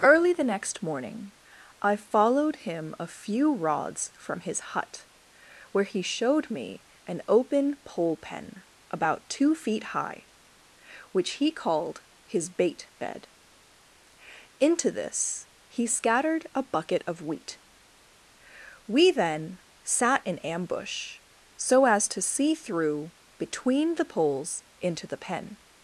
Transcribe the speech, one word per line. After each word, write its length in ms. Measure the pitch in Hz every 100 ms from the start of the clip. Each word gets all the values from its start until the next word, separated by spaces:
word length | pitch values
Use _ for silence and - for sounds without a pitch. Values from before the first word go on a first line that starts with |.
Early 300 | 262 320 349
the 100 | 349
next 380 | 262 202 - -
morning 520 | 165 240 247 226 196 - - - - -
I 160 | 202
followed 720 | 208 - 220 220 269 302 302 214
him 280 | 165 156 -
a 60 |
few 480 | 170 - - 220 302
rods 580 | 254 160 147 - - - -
from 220 | - 180
his 200 | 175 - -
hut, 320 | - - - - _ _ - - - -
where 100 | 196
he 180 | 196 196
showed 480 | 175 - 233 302 -
me 340 | 190 95 95 - -
an 160 | - 175 -
open 480 | 214 262 285 277 285
pole 340 | - - 170 156
pen, 460 | - - - 190 - _ -
about 400 | 160 160 - -
two 240 | - 285
feet 400 | 320 - 214 214
high, 300 | - - - - - - _ _ - - - -
which 220 | 190 175
he 180 | - 294
called 500 | - - 156 160 - - -
his 240 | - 185 170
bait 400 | - 180 - - _
bed. 300 | - - - - _ - _ _ - _ _ - - - - _
Into 300 | 294 339 254
this 560 | - 76 - - - - - -
he 180 | -
scattered 600 | 233 - 233 233 311 320 -
a 80 | 269
bucket 400 | 269 160 - 180
of 160 | - 170
wheat. 380 | 160 151 - - _ _ _ _ _ _ _ _ - - - - -
We 240 | 233 359
then 480 | 269 170 156 160 185 - -
sat 400 | - - 240 269
in 140 | - 170
ambush, 800 | 147 170 180 - - - - - - - - -
so 260 | - 262
as 240 | 262 208 -
to 140 | -
see 320 | - - 294
through 580 | 311 - 170 156 151 160 _ - _
between 580 | 165 - 254 269 320 330
the 100 | 330
poles 580 | 196 151 135 160 - - _
into 260 | 180 160 -
the 120 | -
pen. 400 | - - - 202 - -